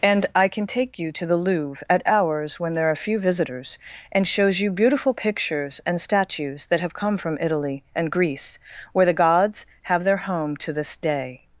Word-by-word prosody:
And 200 Hz, -1 st, +4 dB
I 190 Hz, +1 st, +5 dB
can 205 Hz, +2 st, -5 dB
take 250 Hz, +5 st, -3 dB
you 165 Hz, -3 st, -6 dB
to 175 Hz, +3 st, -6 dB
the 175 Hz, -, +2 dB
Louvre 170 Hz, -6 st, -2 dB
at 180 Hz, 0 st, +3 dB
hours 155 Hz, -7 st, +1 dB
when 165 Hz, -1 st, -4 dB
there 160 Hz, -1 st, +1 dB
are 155 Hz, -, +1 dB
few 215 Hz, +8 st, -2 dB
visitors, 170 Hz, -9 st, -1 dB, 0.3 s
and 195 Hz, 0 st, +2 dB
shows 195 Hz, 0 st, +4 dB
you 205 Hz, 0 st, +1 dB
beautiful 255 Hz, +7 st, +2 dB
pictures 155 Hz, -, -1 dB
and 175 Hz, -1 st, +1 dB
statues 160 Hz, -8 st, +1 dB
that 170 Hz, -1 st, +1 dB
have 175 Hz, -2 st, -5 dB
come 205 Hz, 0 st, -2 dB
from 165 Hz, -4 st, -5 dB
Italy 145 Hz, -4 st, -3 dB
and 165 Hz, -2 st, -2 dB
Greece, 170 Hz, -6 st, +2 dB, 0.4 s
where 185 Hz, 0 st, +5 dB
the 180 Hz, -, +3 dB
gods 175 Hz, +5 st, +3 dB, 0.2 s
have 175 Hz, -1 st, 0 dB
their 195 Hz, +1 st, +2 dB
home 160 Hz, -7 st, -4 dB
to 155 Hz, +1 st, -5 dB
this 150 Hz, 0 st, +1 dB
day. 135 Hz, -5 st, -4 dB
175 Hz, 195 wpm, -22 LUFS, 155-195 Hz, 0.4 s, I